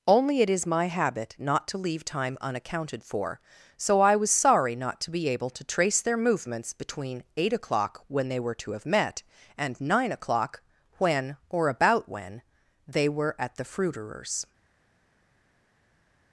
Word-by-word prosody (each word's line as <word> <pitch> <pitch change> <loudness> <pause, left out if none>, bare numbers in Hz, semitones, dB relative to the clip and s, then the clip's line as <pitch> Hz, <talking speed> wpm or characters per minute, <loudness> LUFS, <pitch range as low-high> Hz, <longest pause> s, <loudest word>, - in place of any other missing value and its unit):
Only 255 +7 +6
it 215 - +5
is 185 -2 +2
my 170 +1 +1
habit 160 -11 -2
not 140 +3 0
to 200 - -4
leave 165 -4 -4
time 130 -4 -3
unaccounted 135 0 -6
for, - - -5 0.4
so 200 -1 +4
I 200 +1 +8
was 210 -1 +2
sorry 210 - +6
not 125 0 -5
to 165 - -3
be 170 -3 -1
able 125 0 -3
to 125 +2 -12
trace 175 +8 +3
their 235 0 0
movements 165 - -1
between 130 -5 -8
eight 205 +9 +1
o'clock, 235 - -2
when 135 -2 -1
they 130 -1 -3
were 120 -1 -4
to 105 -1 -9
have 105 0 -9
met, - - +2 0.4
and 140 -4 -3
nine 220 - +2
o'clock, - - -2 0.3
when, 145 -6 +1
or 165 -4 +2
about 220 - +4
when, 100 +3 -11 0.5
they 145 +1 +2
were 150 +1 -2
at 125 0 -5
the 130 - -6
fruiterer's. 140 - -4
150 Hz, 160 wpm, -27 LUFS, 125-190 Hz, 0.5 s, I